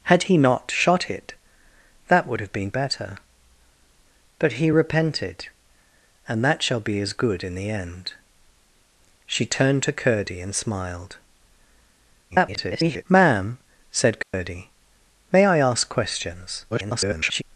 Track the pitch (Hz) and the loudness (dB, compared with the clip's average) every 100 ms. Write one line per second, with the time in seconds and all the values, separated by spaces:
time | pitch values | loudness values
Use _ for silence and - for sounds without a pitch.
0 | - 175 - 175 135 120 - - - 180 | 4 4 6 6 6 4 -2 0 2 2
1 | - 85 - - _ _ _ _ _ _ | 0 -8 -12 -20 _ _ _ _ _ _
2 | - 180 143 113 101 110 98 131 139 - | 2 2 2 -6 -4 -6 -4 -4 -4 -6
3 | 98 101 _ _ _ _ _ _ _ _ | -8 -12 _ _ _ _ _ _ _ _
4 | _ _ _ _ 156 120 160 156 156 156 | _ _ _ _ -2 2 2 2 2 0
5 | 160 - 92 87 - _ _ _ _ _ | 0 -2 -8 -10 -20 _ _ _ _ _
6 | _ _ - 113 131 160 - 120 107 101 | _ _ -6 0 0 0 -2 -2 -2 -2
7 | 101 - 123 92 92 90 101 107 87 87 | -4 -2 -2 -2 -6 -6 -6 -6 -8 -12
8 | 90 - _ _ _ _ _ _ _ _ | -14 -16 _ _ _ _ _ _ _ _
9 | _ _ - - 117 - 135 139 143 135 | _ _ -8 -6 -4 2 2 2 0 0
10 | 131 110 95 90 92 - - 98 90 87 | 0 0 -2 -8 -6 -6 -4 -4 -6 -8
11 | 87 - _ _ _ _ _ _ _ _ | -12 -20 _ _ _ _ _ _ _ _
12 | _ _ _ 185 175 - 92 - 165 117 | _ _ _ 0 0 -2 -6 -2 -2 -2
13 | - 185 175 104 95 123 _ _ _ - | 2 6 6 4 -2 -8 _ _ _ 0
14 | 117 107 - 92 90 87 - _ _ _ | 0 0 -6 -6 -6 -10 -16 _ _ _
15 | _ _ _ 185 202 165 131 117 - - | _ _ _ 4 6 6 4 2 -2 -2
16 | 104 - 90 85 90 - - 117 104 113 | -2 -6 -8 -12 -14 -16 -6 -6 -4 -4
17 | 98 85 - - - | -4 -2 -4 -4 -8